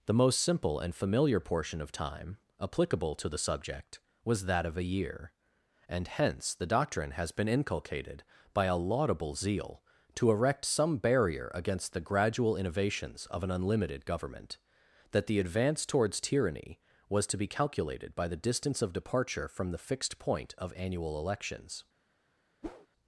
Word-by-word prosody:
The 105 Hz, -, +3 dB
most 125 Hz, +2 st, +7 dB
simple 170 Hz, -, +2 dB
and 85 Hz, 0 st, -4 dB
familiar 120 Hz, +9 st, +4 dB
portion 85 Hz, 0 st, -3 dB
of 75 Hz, -, -8 dB
time, 90 Hz, +4 st, -7 dB, 0.2 s
applicable -, -, +1 dB
to -, -, -4 dB
the -, -, -5 dB
subject -, -, -3 dB, 0.3 s
was 115 Hz, -4 st, +1 dB
that 90 Hz, -2 st, +2 dB
of 85 Hz, -, -5 dB
a 90 Hz, -, -2 dB
year; 95 Hz, +1 st, -4 dB, 0.6 s
and 90 Hz, 0 st, -4 dB
hence -, -, 0 dB
the -, -, -4 dB
doctrine 70 Hz, -, +1 dB
has 80 Hz, +3 st, -3 dB
been 105 Hz, +4 st, 0 dB
inculcated 125 Hz, +6 st, -2 dB, 0.3 s
by 100 Hz, -2 st, +3 dB
a 90 Hz, -1 st, +3 dB
laudable 85 Hz, -, 0 dB
zeal, 95 Hz, +3 st, -2 dB, 0.3 s
to 120 Hz, -2 st, +6 dB
erect 130 Hz, +6 st, +3 dB
some 150 Hz, 0 st, +4 dB
barrier 105 Hz, -, +3 dB
against 90 Hz, +1 st, -3 dB
the 95 Hz, -, -3 dB
gradual 110 Hz, +4 st, +3 dB
innovations 95 Hz, +2 st, -2 dB
of -, -, -6 dB
an 95 Hz, -, -1 dB
unlimited 90 Hz, -6 st, 0 dB
government, 60 Hz, -1 st, -6 dB, 0.5 s
that -, -, +2 dB
the 105 Hz, -2 st, +2 dB
advance 120 Hz, -, +2 dB
towards -, -, +3 dB
tyranny -, -, 0 dB, 0.3 s
was 100 Hz, +1 st, +2 dB
to -, -, 0 dB
be 100 Hz, -, -1 dB
calculated 145 Hz, +6 st, -2 dB
by 85 Hz, -, -1 dB
the 90 Hz, -, -5 dB
distance 120 Hz, -, 0 dB
of 110 Hz, -7 st, 0 dB
departure -, -, -1 dB
from 95 Hz, -2 st, -5 dB
the 85 Hz, -, -6 dB
fixed -, -, -2 dB
point -, -, -3 dB
of 90 Hz, -2 st, -7 dB
annual 85 Hz, -4 st, -4 dB
elections. 75 Hz, -, -5 dB
95 Hz, 160 wpm, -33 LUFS, 85-115 Hz, 0.6 s, most